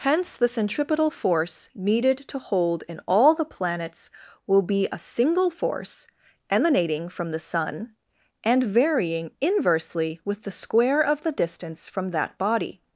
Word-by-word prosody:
Hence 315 +6 +2
the 240 - +2
centripetal 290 +7 0
force 165 - +1
needed 230 +7 +1
to 270 - -4
hold 170 -8 -1
in 170 - -10
all 250 - +6
the 320 -1 -2
planets 170 - -3 0.4
will 195 0 +4
be 195 +1 0
a - - -6
single 340 +9 +4
force 335 - -1 0.4
emanating 170 - +1
from 175 -1 -7
the 160 - -3
sun 165 +8 -3 0.5
and 245 +3 +3
varying 205 - +1
inversely 165 - +1
with 205 +1 -4
the 200 - -8
square 245 +9 +2
of 295 0 +1
the 325 - -2
distance 165 - -2
from 190 -1 -5
that 165 -3 -3
body. 215 +4 -2
205 Hz, 150 wpm, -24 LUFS, 170-275 Hz, 0.5 s, all